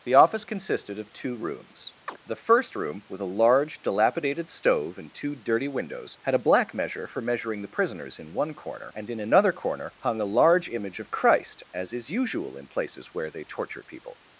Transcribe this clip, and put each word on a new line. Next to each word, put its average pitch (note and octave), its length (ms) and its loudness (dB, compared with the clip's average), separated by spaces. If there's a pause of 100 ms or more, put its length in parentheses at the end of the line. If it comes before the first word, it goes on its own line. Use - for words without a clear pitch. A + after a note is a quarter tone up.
The B2 120 2
office E3 300 8
consisted B2+ 520 -4
of G#2 160 -10
two B2 240 -6
rooms. D#2 560 -10 (340)
The A2 80 -4
first A#3+ 400 2
room, F2+ 340 -4
with F#2+ 140 -8
a F#2+ 140 -4
large, B2+ 480 4
dilapidated C#3 640 0
stove F2 480 0
and D#2+ 160 -14
two D3 220 -6
dirty A#2 320 -2
windows, D#2 540 -8
had C3 120 0
a B2 120 0
black G3+ 280 4
measure F2 320 -4
for - 160 -6
measuring A2+ 400 -2
the G2 140 -10
prisoners F#2+ 420 -4
in D#2 140 -14
one C#3+ 220 -4
corner, A#1 420 -12
and G#2+ 140 -8
in A2+ 100 -6
another E3 320 4
corner D2 460 -4
hung A2+ 240 -2
a G2+ 100 0
large E3 380 4
image G#2 320 -6
of - 100 -10
Christ, - 520 2 (100)
as F2+ 180 -6
is A#2+ 180 -8
usual A2 460 -4
in C#2+ 140 -12
places - 440 -6
where D#2+ 160 -4
they D2+ 140 -10
torture - 400 -8
people. - 340 -16 (220)